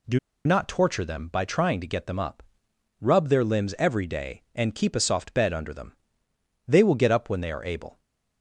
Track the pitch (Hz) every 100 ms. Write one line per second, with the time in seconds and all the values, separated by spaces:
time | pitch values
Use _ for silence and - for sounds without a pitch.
0 | - 123 _ _ 151 190 - - 180 -
1 | 82 78 80 95 95 - 175 101 87 92
2 | - 95 85 - - _ _ _ _ _
3 | 107 185 147 135 113 107 101 - 160 113
4 | 90 80 67 65 _ - 113 - 208 101
5 | - 90 - - 104 82 76 76 58 _
6 | _ _ _ _ _ _ - 156 214 123
7 | 120 117 - 95 85 71 82 82 - _
8 | _ _ _ _